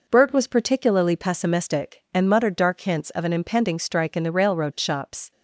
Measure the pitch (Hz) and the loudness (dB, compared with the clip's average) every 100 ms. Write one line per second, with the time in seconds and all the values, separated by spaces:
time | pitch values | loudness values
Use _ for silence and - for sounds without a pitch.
0 | _ 233 269 277 - 240 - 262 240 196 | _ 4 6 2 2 -2 0 0 2 2
1 | 175 170 190 175 175 170 - 147 139 - | 2 0 -2 -2 -2 -2 -2 -4 -6 -16
2 | _ 185 190 214 226 175 180 180 196 165 | _ 0 2 2 2 0 0 0 -4 -4
3 | - - 170 170 175 233 214 165 - 175 | -4 -6 -2 -2 -2 -2 0 -4 -4 -2
4 | 160 175 165 175 202 170 147 - - 143 | -2 -2 -2 0 0 0 -4 -4 -4 -4
5 | - - - _ | -6 -14 -18 _